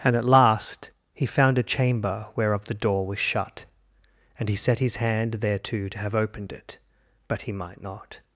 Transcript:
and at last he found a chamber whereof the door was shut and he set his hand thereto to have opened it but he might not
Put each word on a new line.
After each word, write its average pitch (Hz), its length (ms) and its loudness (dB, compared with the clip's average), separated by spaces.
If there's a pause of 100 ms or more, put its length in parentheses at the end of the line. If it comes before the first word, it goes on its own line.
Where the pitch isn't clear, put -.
and 123 120 4
at 117 100 0
last 120 640 4 (220)
he - 120 -2
found 135 320 4
a 123 60 2
chamber 107 720 -2
whereof 107 300 0
the - 80 -6
door 101 320 0
was 98 140 -6
shut - 460 -4 (720)
and 110 100 -2
he 101 60 0
set 120 240 2
his 127 160 0
hand 113 400 0
thereto 104 540 -2
to 95 100 -10
have 104 160 -4
opened 107 360 -2
it - 280 -16 (480)
but - 160 -6
he 120 80 -6
might 92 300 -10
not 98 400 -14 (140)